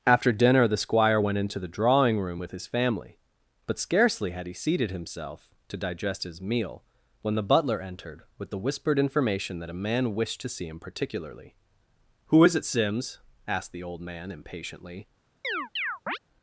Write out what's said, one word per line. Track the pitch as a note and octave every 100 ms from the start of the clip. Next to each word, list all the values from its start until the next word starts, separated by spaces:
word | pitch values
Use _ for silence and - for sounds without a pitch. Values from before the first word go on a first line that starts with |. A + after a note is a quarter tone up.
| -
After | B2 B2+
dinner | A2 A#2+ C3 A#2
the | G#2
Squire | - A2 A2 A2
went | G2+ G2+
into | G2+ G2+
the | F2+
drawing | F#2+ A2+ C3+ B2+ A2
room | F#2 F2
with | F2
his | F2+ -
family, | A#2+ B2 G2 B1 - _ _ _ _
but | - G#2
scarcely | - F3+ A#3 - F#2+
had | F2+
he | F2+
seated | F2+ D3+ E3+ G#2+
himself, | F#2 E2 - D2 D#2+ _ _ _
to | F#2
digest | F#2 F2 G2+ F#2
his | F2+ E2+
meal, | F#2+ A#2+ F2+ A#1+ _ _ _ _
when | A2
the | G#2+
butler | G2+ D3 D3 G#2
entered | F#2 F2+ E2 D#2 _ _
with | G2
the | G2
whispered | A2 - - C#3+
information | C#3 D3+ A#2+ G2 - F2+
that | E2+
a | F2
man | G2+ A#2+ B2
wished | G#2 A2 -
to | C3
see | - E2+
him | D#2+
particularly. | - - C#3 G2 D2+ A#1+ - _ _ _ _ _ _ _ _
"Who | D#3
is | F3 E3
it, | -
Sims?" | A#2+ G#2 A2 - - - _ -
asked | F#2+ -
the | F2
old | F2 E2+
man, | F2 F2 F2+
impatiently. | E2+ - F2 - D#2+ F2+ F2+ - _ _ _ - G#4 C6 - - - - - _ _